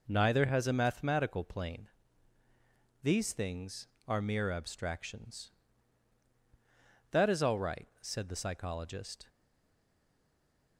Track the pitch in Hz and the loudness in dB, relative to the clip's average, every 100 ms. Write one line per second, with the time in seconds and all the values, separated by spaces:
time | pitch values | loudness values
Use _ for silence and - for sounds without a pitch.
0 | - 104 107 123 135 131 127 127 120 - | 0 4 6 6 4 2 2 2 2 0
1 | 143 147 139 92 87 101 87 87 104 _ | 0 0 0 -4 -6 -6 -6 -8 -14 _
2 | _ _ _ _ _ _ _ _ _ _ | _ _ _ _ _ _ _ _ _ _
3 | 135 208 214 - 95 90 92 - - _ | 2 2 2 -2 -2 -2 -8 -12 -16 _
4 | - 107 104 107 101 87 82 - 90 85 | -2 0 2 2 0 -2 -6 -6 -4 -4
5 | - - 110 - - _ _ _ _ _ | -8 -12 -14 -14 -16 _ _ _ _ _
6 | _ _ _ _ _ - _ _ _ _ | _ _ _ _ _ -20 _ _ _ _
7 | _ 156 214 175 139 107 92 - - _ | _ 4 4 4 4 4 0 -2 -10 _
8 | - - 92 92 101 90 90 85 82 95 | -8 -6 -4 -4 -4 -4 -4 -4 -6 -8
9 | 98 - - _ _ _ _ _ _ _ | -10 -14 -18 _ _ _ _ _ _ _
10 | _ _ _ _ _ _ _ | _ _ _ _ _ _ _